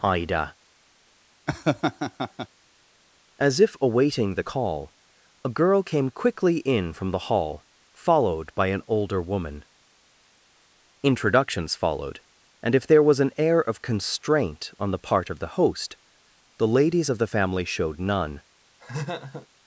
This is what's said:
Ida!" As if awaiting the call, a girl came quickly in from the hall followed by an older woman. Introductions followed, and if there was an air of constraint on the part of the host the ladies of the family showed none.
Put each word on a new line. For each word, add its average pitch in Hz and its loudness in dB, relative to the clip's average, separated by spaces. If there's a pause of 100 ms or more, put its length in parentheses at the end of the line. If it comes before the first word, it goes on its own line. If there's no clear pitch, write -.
Ida!" 85 -2 (2750)
As 139 2
if 214 4
awaiting 123 2
the 87 -2
call, 85 -6 (500)
a 131 -4
girl 185 2
came 139 -2
quickly 180 0
in 98 -2
from 95 -6
the 90 -4
hall 80 -2 (280)
followed 101 2
by 98 2
an 95 -2
older 104 0
woman. 82 -6 (1400)
Introductions 120 2
followed, 73 -4 (400)
and 117 0
if 131 0
there 151 8
was 147 4
an 139 2
air 165 2
of - -4
constraint 110 -2
on 101 -4
the 92 -4
part 95 -2
of 80 -10
the - -10
host 123 0 (640)
the 113 2
ladies 147 2
of 120 0
the 110 0
family 92 0
showed 80 -4
none. 90 -2 (1200)